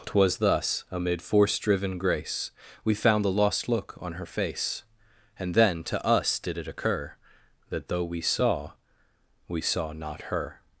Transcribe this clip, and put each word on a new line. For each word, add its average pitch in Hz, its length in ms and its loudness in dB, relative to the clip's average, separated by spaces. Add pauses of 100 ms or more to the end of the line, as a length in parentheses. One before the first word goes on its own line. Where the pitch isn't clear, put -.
'Twas 98 320 4
thus, 90 540 2
amid 90 300 0
force 104 380 4
driven 95 380 0
grace, 85 540 -2 (320)
We 110 120 2
found 107 280 4
the 98 80 4
lost 104 380 2
look 113 300 -2
on 87 140 -8
her 90 120 -8
face; - 580 -4 (540)
And 92 160 -4
then, 95 320 4
to - 180 -4
us, 110 360 2
did 82 180 -4
it 80 100 -6
occur 82 460 -4 (560)
That, 80 180 -4
though 90 180 -2
we 85 160 -4
saw 82 500 0 (760)
we 87 120 -2
saw 78 320 -2
not 78 320 -8
her. 73 380 -4 (200)